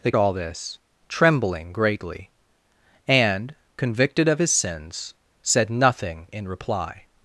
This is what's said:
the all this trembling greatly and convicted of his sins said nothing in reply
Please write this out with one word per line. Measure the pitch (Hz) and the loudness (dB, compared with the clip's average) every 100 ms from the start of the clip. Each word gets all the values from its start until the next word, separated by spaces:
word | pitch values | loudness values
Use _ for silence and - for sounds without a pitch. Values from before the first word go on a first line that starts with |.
the | 123 117 | 2 2
all | 101 | 2
this | 92 82 82 - - _ _ _ | 0 -6 -8 -14 -16 _ _ _
trembling | - 165 147 104 85 85 | 4 4 4 0 -4 -8
greatly | 90 107 104 87 - 98 _ _ _ _ _ _ _ - | 0 0 0 -8 -12 -16 _ _ _ _ _ _ _ 2
and | 135 110 98 123 - _ - | 4 4 0 -6 -14 _ -4
convicted | 127 110 139 - 160 | -4 2 0 2 2
of | 147 | 2
his | 131 | 2
sins | - 98 80 78 - - _ _ _ | 0 -2 -8 -12 -14 -14 _ _ _
said | - 123 110 | 0 2 2
nothing | 117 131 - 95 80 - | 4 2 2 -8 -8 -12
in | 107 95 | -10 -8
reply | 92 - 101 82 - - _ | -8 -4 -4 -4 -10 -20 _